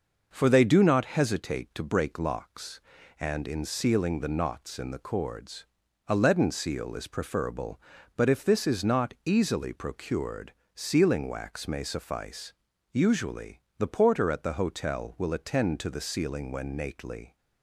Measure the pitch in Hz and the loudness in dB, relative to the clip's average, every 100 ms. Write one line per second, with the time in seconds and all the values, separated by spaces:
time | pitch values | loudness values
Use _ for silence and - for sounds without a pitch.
0 | _ _ _ - 131 131 113 180 190 131 | _ _ _ 2 6 8 8 8 8 6
1 | - - 127 104 - 67 60 - 78 98 | 2 0 2 0 -2 -6 -6 -10 0 2
2 | 76 - 80 57 - - - - _ - | 0 -2 -4 -4 -8 -16 -16 -16 _ -20
3 | - _ 78 76 71 78 73 - 123 110 | -20 _ -4 -4 -4 -6 -4 -2 2 2
4 | 87 80 73 76 80 58 - - 65 65 | 2 -2 -2 -2 -2 -4 -14 -10 -8 -10
5 | - 107 69 57 64 - - _ _ _ | -6 -4 -4 -8 -14 -18 -18 _ _ _
6 | - 104 139 180 101 - - 67 58 55 | -2 4 4 4 2 0 -4 -4 -6 -10
7 | - - - 98 62 60 58 - - - | -8 -8 -4 -4 -4 -6 -10 -10 -20 -20
8 | - - 120 135 - 214 170 104 101 127 | -14 0 2 2 2 2 2 0 2 0
9 | 123 - - 214 196 92 67 - 71 - | 0 -4 0 2 2 -2 -4 -8 -10 -10
10 | - 95 62 53 52 _ _ - - 147 | -4 -2 -2 -8 -14 _ _ -12 0 4
11 | 185 95 65 58 55 - - 71 69 - | 4 2 -2 -8 -10 -10 -6 -6 -6 -8
12 | - 60 53 - - _ _ _ _ 120 | -6 -8 -8 -14 -16 _ _ _ _ 2
13 | 190 202 71 58 53 53 _ _ 104 - | 2 2 -2 -8 -12 -18 _ _ -4 4
14 | 226 220 92 76 85 78 92 - 78 65 | 4 4 0 0 -4 -2 -2 -2 -4 -4
15 | 58 - 87 80 - 135 101 76 87 69 | -8 -6 -4 -4 -2 0 0 0 -4 -6
16 | - - 76 71 65 67 69 69 71 - | -6 -4 -4 -6 -6 -6 -6 -6 -6 -8
17 | 64 58 60 _ _ _ | -12 -12 -14 _ _ _